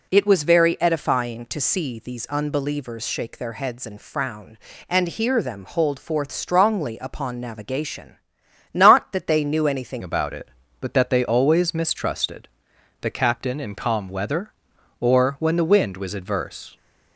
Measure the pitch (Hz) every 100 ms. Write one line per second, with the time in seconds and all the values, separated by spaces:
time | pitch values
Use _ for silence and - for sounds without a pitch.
0 | _ 196 202 185 151 170 170 165 170 165
1 | - 127 120 117 117 151 - 190 147 113
2 | - 123 - 147 147 143 139 147 127 113
3 | - - 117 - 120 110 135 120 113 104
4 | - 151 131 107 90 110 - - - 185
5 | 175 - 226 262 135 98 95 - 156 139
6 | - 156 143 - - 180 214 214 135 110
7 | 131 - 131 123 120 107 107 131 156 -
8 | 71 _ _ _ _ _ _ 175 196 262
9 | - 185 - 156 147 156 151 139 123 123
10 | 87 85 73 71 - _ _ _ - 131
11 | 127 127 123 120 139 165 175 160 165 -
12 | 95 73 - 95 - _ _ _ _ _
13 | 120 - 123 120 127 139 117 104 123 110
14 | 95 92 107 151 214 _ _ _ _ _
15 | 123 127 127 139 160 170 160 202 113 95
16 | 95 98 92 98 71 - - - _ _
17 | _